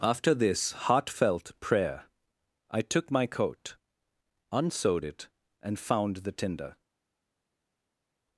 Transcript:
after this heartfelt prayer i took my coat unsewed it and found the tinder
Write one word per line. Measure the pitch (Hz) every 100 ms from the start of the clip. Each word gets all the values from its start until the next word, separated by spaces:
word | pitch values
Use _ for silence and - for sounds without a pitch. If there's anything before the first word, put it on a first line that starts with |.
after | 107 120 -
this | 135 110 90 - - -
heartfelt | 127 - - 113 87 - -
prayer | - 107 85 67 - _ _ _ _ _ _
i | 110
took | 110 170 -
my | 135 123
coat | - 95 - - - _ _ _ _ _ _ _
unsewed | 120 165 - 101 85
it | 73 - - _ _ _
and | 101 104
found | - 117 104 95
the | 98
tinder | - 98 80 69 - _ _ _ _ _ _ _ _ _ _ _ _ _ _ _